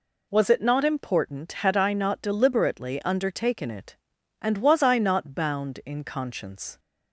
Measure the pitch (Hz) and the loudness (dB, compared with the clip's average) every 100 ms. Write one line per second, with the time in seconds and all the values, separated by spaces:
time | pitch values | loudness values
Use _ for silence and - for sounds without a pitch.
0 | _ _ _ 202 208 - 233 254 294 302 | _ _ _ 0 4 4 4 2 2 -2
1 | - 175 - 139 165 - 196 196 196 202 | 0 0 0 -6 -10 0 2 2 0 0
2 | 196 - 208 208 262 254 156 - 127 135 | -2 -2 -4 2 2 4 0 -2 -6 -4
3 | - 190 190 - 233 233 131 104 - _ | -2 -2 -2 -2 -4 -2 -6 -8 -12 _
4 | _ _ _ _ 220 196 254 311 262 247 | _ _ _ _ -4 2 2 4 4 2
5 | 202 185 139 135 156 143 139 131 - 147 | 2 0 -2 -4 -2 -2 -6 -8 -8 -8
6 | 143 139 127 - 95 95 - - _ _ | -6 -6 -6 -8 -12 -12 -14 -16 _ _
7 | _ | _